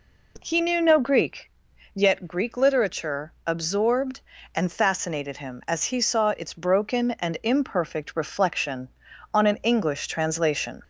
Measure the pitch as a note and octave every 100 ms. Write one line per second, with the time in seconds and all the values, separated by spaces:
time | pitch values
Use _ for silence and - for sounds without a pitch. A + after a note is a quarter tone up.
0 | _ _ _ - - E4 E4+ E4+ E4 D#4
1 | B3 C4+ E3 - - _ _ _ - G3
2 | G3 - F3 F3 A#3 B3 C4+ C4 G3+ -
3 | D#3 C#3+ D#3 _ - E3 D#3+ G3+ A3+ B3
4 | C4+ B3+ _ - - - F3+ - G3+ F#3
5 | F3+ D3+ C#3+ C3+ C#3 B2 - E3 - G3+
6 | - A3+ G#3+ - E3+ - F3+ F#3+ G#3+ B3
7 | A#3+ A3+ F3 E3 A3 C#4 C4+ F#3 D#3+ D#3
8 | D3 - D3+ - F#3 - D3+ C3 B2+ _
9 | - - - G#3 G#3 G#3 A3+ A#3+ D#3+ C#3+
10 | - - D#3+ D#3+ D#3+ C#3+ - -